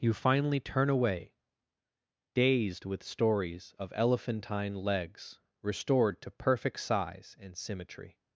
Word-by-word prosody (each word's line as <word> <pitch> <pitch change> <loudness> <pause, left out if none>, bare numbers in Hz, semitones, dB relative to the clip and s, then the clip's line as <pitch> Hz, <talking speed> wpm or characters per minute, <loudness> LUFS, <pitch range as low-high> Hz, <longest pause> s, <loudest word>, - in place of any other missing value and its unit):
You 115 -1 +3
finally 140 +5 +3
turn 135 +1 +1
away, 120 -11 +1 1.0
dazed 125 -8 +3
with 95 0 -5
stories 100 -6 -1
of 95 -2 -8
elephantine 110 -3 0
legs, 95 -3 -4 0.2
restored 105 +2 +2
to - - -11
perfect 130 -5 0
size - - -3
and 95 -2 -15
symmetry. 95 -1 -9
105 Hz, 115 wpm, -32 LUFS, 95-125 Hz, 1.0 s, You